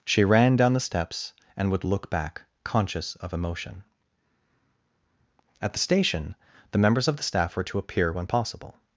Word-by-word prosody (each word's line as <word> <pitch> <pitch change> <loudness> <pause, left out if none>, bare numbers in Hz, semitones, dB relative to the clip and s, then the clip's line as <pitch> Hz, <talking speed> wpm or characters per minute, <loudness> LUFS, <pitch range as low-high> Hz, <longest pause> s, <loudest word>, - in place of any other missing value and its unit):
She 105 - +4
ran 115 +5 +7
down 125 0 +5
the 130 - +2
steps 85 -9 -4 0.2
and 100 0 -1
would 95 -1 -1
look 100 +1 -2
back, - - -5 0.2
conscious - - -2
of 85 +1 -11
emotion. 85 +3 -6 1.8
At - - -3
the - - -3
station 175 - +1 0.4
the - - +1
members 115 +5 +4
of 155 -2 +1
the - - -10
staff 85 +1 -1
were 95 - 0
to 100 - -4
appear 90 -3 -1
when 90 0 -6
possible. 120 +3 -4
100 Hz, 165 wpm, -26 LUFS, 90-120 Hz, 1.8 s, ran